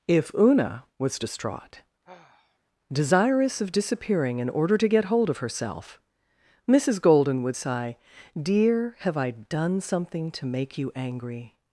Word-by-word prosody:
If 165 -3 +3
Una 220 - +4
was 135 0 -3
distraught, - - -8 1.1
desirous 210 - +3
of 200 - -3
disappearing 200 - -1
in 125 0 -3
order 160 +10 +2
to 220 - +3
get 220 -1 +3
hold 230 +2 +2
of - - -3
herself, - - -8 0.7
Missus 265 -3 +4
Golden 140 -7 +5
would 130 0 -3
sigh, 120 -2 -5 0.4
"Dear, 230 +6 +2
have 180 -6 -2
I 130 -2 -2
done 160 - -3
something 175 -3 -4
to 140 - -8
make 130 +2 -5
you 135 -3 -4
angry?" 120 -3 -9
165 Hz, 140 wpm, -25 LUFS, 130-215 Hz, 1.1 s, Golden